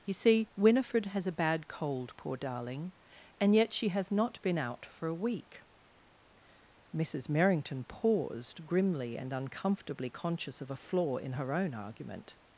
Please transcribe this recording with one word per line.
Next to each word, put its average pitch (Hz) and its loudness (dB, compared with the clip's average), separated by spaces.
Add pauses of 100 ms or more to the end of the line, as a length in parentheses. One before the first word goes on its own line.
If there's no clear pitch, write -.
You 196 -4
see 226 6
Winifred 226 4
has 190 -2
a 185 -2
bad 160 0
cold, 131 -4
poor 135 -6
darling, 131 -6 (460)
and 202 8
yet 226 4
she 220 0
has 180 -2
not 214 0
been 175 0
out 131 -4
for - -8
a 165 -2
week.' 202 -6 (1300)
Missus 156 -4
Merrington 151 2
paused, 165 -2
grimly 156 0
and 127 -6
uncomfortably 135 -2
conscious 170 -4
of 131 -10
a 139 -4
flaw 156 0
in 131 -6
her 131 -4
own 165 0
argument. 104 -10 (220)